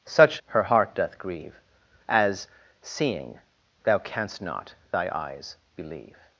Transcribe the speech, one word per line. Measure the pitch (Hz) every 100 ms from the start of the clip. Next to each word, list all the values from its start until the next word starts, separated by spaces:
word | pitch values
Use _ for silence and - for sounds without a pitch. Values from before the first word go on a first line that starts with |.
Such | - - 151 - _
her | 113
heart | 101 117 98
doth | - 85 -
grieve, | 95 85 73 - _ _ _ _ -
As, | 113 101 95 - _ _ _
seeing, | - - 147 87 62 - _ _ _ _
thou | - 101
canst | - - 104 -
not | 90 53 - - _
thy | 92 90
eyes | 78 73 69 - - _ -
believe. | 80 80 52 - _